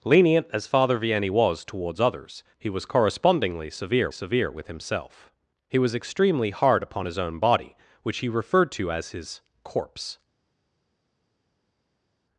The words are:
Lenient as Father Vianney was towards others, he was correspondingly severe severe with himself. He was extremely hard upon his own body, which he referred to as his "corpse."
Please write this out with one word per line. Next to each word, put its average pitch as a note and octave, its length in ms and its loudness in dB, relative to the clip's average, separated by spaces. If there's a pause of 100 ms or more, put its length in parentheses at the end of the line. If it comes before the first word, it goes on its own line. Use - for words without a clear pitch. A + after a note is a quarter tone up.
Lenient D#3+ 480 6
as A2 140 -4
Father C3 320 2
Vianney G#2+ 320 0
was F#2+ 340 2
towards F2 360 -8
others, G#2 440 -2 (140)
he - 120 -6
was F#2+ 160 -6
correspondingly G2+ 840 2
severe G2 400 -2
severe F#2+ 400 -2
with D#2 200 -12
himself. E2 640 -10 (380)
He - 80 -2
was B2+ 180 2
extremely C3+ 560 0
hard A2 320 2
upon F#2 240 -6
his F2 120 -6
own E2 220 -4
body, A2+ 360 0 (280)
which - 160 -6
he B2 100 -4
referred C3+ 440 0
to F2+ 180 -4
as E2 200 -6
his - 300 -12 (220)
"corpse." - 560 -8 (2250)